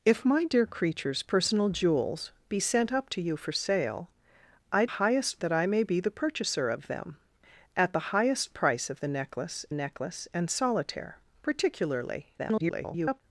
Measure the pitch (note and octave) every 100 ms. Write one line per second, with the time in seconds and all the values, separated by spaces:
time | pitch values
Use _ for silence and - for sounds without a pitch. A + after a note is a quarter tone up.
0 | - A3+ B3+ D4 E4 B3 A3+ - E3+ D#3
1 | C#3+ C3+ - F#3+ F3+ G#3 G#3 F3 F3+ D3
2 | A2 D#3+ - _ _ G3+ - A#3+ A#3 C4
3 | C4 - E3+ D3+ - - - G3 A#2+ G#2
4 | E3+ _ _ _ - _ _ G3 A#3 -
5 | G3+ C4 B3 - E3+ E3 F3+ G#3+ A3 F3
6 | G3+ - D#4 - A3+ - B2 B2 - -
7 | - D3 _ _ - - _ - F3+ E3
8 | - G3+ B3 C4 - - D#3 A#2+ - C#3
9 | C#3+ C#3 C3+ - D#3+ - - D3 C#3+ -
10 | D3 - - F3 E3+ - B3+ A3 D3 -
11 | - - _ _ - D4 F4 - D#3+ B2+
12 | B2 - - - - A3 E3 - - E3+
13 | E3 C4+ _